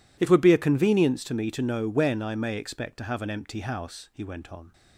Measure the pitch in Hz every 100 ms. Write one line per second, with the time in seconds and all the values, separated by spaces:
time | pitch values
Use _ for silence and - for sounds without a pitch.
0 | _ _ 160 175 175 160 156 139 196 208
1 | 156 127 - 120 110 123 123 117 110 113
2 | 151 110 110 110 113 107 - - 113 -
3 | 110 120 107 104 98 110 104 110 85 -
4 | - - 98 87 85 90 85 _ _